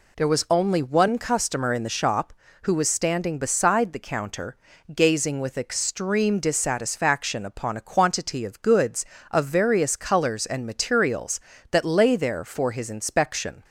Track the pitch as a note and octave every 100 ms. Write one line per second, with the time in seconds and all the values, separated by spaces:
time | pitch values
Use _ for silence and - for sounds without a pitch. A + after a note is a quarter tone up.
0 | _ - D3+ D3+ - E3+ G3 F3+ B2+ D3+
1 | G3 A#3 - A#3+ - C#3 B2+ A#2+ A2+ -
2 | C3 G#2+ - - _ _ - D#3+ D3+ -
3 | E3 E3+ F3 D3+ C3 - F3+ G#3 A3 C#3+
4 | - A#2+ G#2 - F2+ - _ - - D#3+
5 | D#3+ D#3+ D3+ C#3 C3+ C3+ B2 - - -
6 | F#3 G#3 G#3+ G3+ D#3 D3 C#3+ B2 A#2 -
7 | D#3 C#3+ - A2+ G2 - B2+ A2 - -
8 | F3+ F3 - C3+ G#2+ - G#3+ A3 B2 A2
9 | - - - - C#3+ E3+ A3 G#3+ C#3+ -
10 | - F#3+ C#3+ A2 - C3 A#2 G#2+ - A#3+
11 | E3 G2+ B1 - - - _ E3+ D#3+ E3+
12 | A#3 A#3+ C3+ F#2 - - C3 A#2+ A2+ A2
13 | - - D3+ - F2 F#2 _